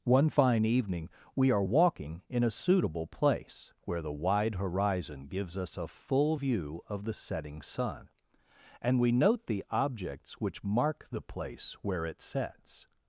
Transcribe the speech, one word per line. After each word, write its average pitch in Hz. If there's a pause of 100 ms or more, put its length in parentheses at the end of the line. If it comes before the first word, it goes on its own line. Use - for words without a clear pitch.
One 135
fine 123
evening 101 (260)
we 131
are 104
walking 95
in 120
a 113
suitable 90
place -
where 120
the 76
wide 101
horizon 90
gives 92
us 92
a 85
full 147
view 107
of 104
the 110
setting 78
sun, - (720)
and 123
we 120
note 165
the 101
objects 110
which 104
mark 123
the 87
place -
where 90
it 80
sets. - (220)